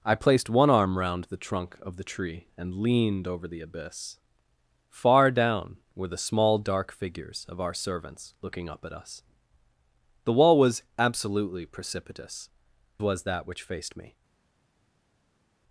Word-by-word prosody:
I 110 0 +3
placed 125 +2 +3
one 135 +5 +6
arm 95 -7 +4
round 90 -1 -3
the 95 - -9
trunk 90 -1 -7
of 95 -2 -13
the 95 - -10
tree 85 -3 -9
and 90 +1 -9
leaned 110 -3 +1
over 90 0 -7
the 85 -1 -12
abyss. 80 +1 -12 0.7
Far 135 +2 +6
down 115 -6 0 0.2
were 95 - -7
the 90 0 -10
small 110 +1 +3
dark 95 -2 -3
figures 95 -4 -10
of - - -11
our - - -4
servants, - - -8
looking 90 -1 -10
up 75 - -14
at - - -12
us. - - -14 1.0
The 115 - +1
wall 155 +6 +8
was 125 -3 +4 0.2
absolutely 105 -6 -1
precipitous, - - -11 0.5
was 100 -4 -2
that 90 -4 -5
which - - -11
faced - - -9
me. - - -19
100 Hz, 150 wpm, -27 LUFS, 90-115 Hz, 1.0 s, wall